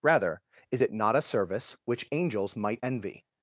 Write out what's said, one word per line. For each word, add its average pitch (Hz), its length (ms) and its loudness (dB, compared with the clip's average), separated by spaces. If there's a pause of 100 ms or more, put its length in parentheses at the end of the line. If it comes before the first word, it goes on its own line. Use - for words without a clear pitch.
Rather, 113 400 2 (300)
is 127 120 2
it 120 120 4
not 107 220 2
a 147 60 4
service 101 640 -2
which 120 260 -2
angels 113 440 -2
might 107 260 -4
envy?" 123 420 -6 (180)